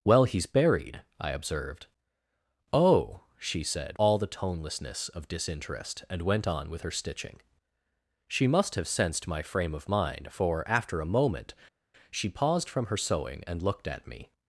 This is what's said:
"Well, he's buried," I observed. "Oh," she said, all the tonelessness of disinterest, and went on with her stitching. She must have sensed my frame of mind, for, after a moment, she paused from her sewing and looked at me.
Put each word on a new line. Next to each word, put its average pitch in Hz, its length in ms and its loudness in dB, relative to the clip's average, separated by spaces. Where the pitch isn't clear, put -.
"Well, 120 200 8
he's 98 240 0
buried," 135 560 2
I 76 100 -4
observed. 71 560 -6
"Oh," 147 480 6
she - 260 -4
said, - 360 -6
all 107 240 6
the 101 80 0
tonelessness 80 840 -6
of - 200 -10
disinterest, - 800 -8
and 90 120 -4
went 98 280 2
on 76 200 -2
with 82 120 -8
her 82 100 -6
stitching. - 480 -8
She - 200 2
must 170 280 4
have 87 140 -2
sensed - 380 0
my 78 140 -4
frame 85 320 -2
of - 160 -8
mind, 95 440 -2
for, 85 340 0
after 113 320 0
a 80 120 -4
moment, 113 420 0
she - 180 -4
paused 160 400 0
from 123 180 -2
her 101 120 -2
sewing 69 480 -4
and 85 160 -4
looked - 260 -2
at 65 180 -8
me. 58 240 -14